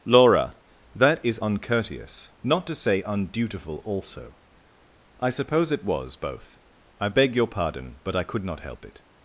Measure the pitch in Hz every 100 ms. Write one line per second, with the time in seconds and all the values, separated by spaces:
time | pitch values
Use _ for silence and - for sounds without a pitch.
0 | - 123 123 90 64 - _ _ _ 101
1 | 135 160 120 110 107 101 - 117 104 64
2 | - - - _ 123 170 175 151 117 95
3 | 107 101 92 113 113 98 80 76 107 98
4 | - - 62 - _ _ _ _ _ _
5 | _ - 127 123 127 156 160 147 98 76
6 | 64 - 73 62 - - _ _ _ _
7 | 104 117 135 120 113 101 82 65 65 62
8 | - 92 85 117 92 78 71 58 50 -
9 | _ _